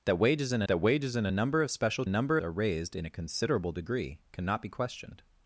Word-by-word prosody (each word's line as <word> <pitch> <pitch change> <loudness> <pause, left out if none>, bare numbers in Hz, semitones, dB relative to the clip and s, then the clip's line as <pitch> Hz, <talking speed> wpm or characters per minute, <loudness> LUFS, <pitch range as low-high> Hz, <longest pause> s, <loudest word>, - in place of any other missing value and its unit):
That - - +3
wages 140 -4 +4
in 120 -4 +2
that - - +3
wages 130 +3 +3
in 110 -4 +1
a - - 0
number 125 +11 +2
of 150 - +1
special 110 +3 0
number 125 +11 +2
are - - -4
raised 85 -4 -2
in 80 - -5
a 80 - -8
considerable 85 +1 -1
degree 80 -3 -5
cannot 100 +5 -2
be - - -7
questioned. 125 -1 -7
110 Hz, 220 wpm, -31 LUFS, 90-130 Hz, -, wages